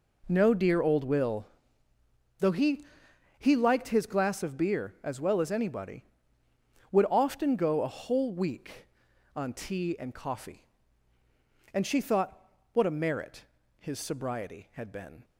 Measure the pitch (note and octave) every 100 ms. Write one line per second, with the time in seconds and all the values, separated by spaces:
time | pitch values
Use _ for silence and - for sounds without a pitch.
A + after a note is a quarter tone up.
0 | _ _ - F3+ G#3+ G#3 F#3 E3+ D3+ D3+
1 | C3 C#3+ B2 G#2+ - _ _ _ _ _
2 | _ _ _ _ F#3+ F3 D4 C#4+ - -
3 | - _ _ _ C4+ C#4 A#3 C4 C4 A3
4 | - G3 F#3+ G3 D#3+ C3+ F3 F#3 G2+ -
5 | D3 C3 E3 G#3 D#3+ G#3+ G#3+ A#2+ F#2+ B2
6 | _ _ _ _ _ _ _ _ _ F#3+
7 | G3+ G3+ C4+ - D4+ A#3 E3 D#3 B2+ -
8 | - B3+ C4 F3 F3+ A2 - - - _
9 | _ _ _ - C3+ A#2 - F#3+ F3 -
10 | B2+ - C#3+ B2 - E2 _ _ _ _
11 | _ _ _ _ _ _ _ G3 F#3+ C#4+
12 | - G#3 F#3 - _ _ _ A#3 F#3+ D3+
13 | D#3+ C3 - - _ _ _ _ - C3+
14 | - C#3+ C3 B2 F#2 E2+ - - A2+ G2
15 | E2+ D#2+ -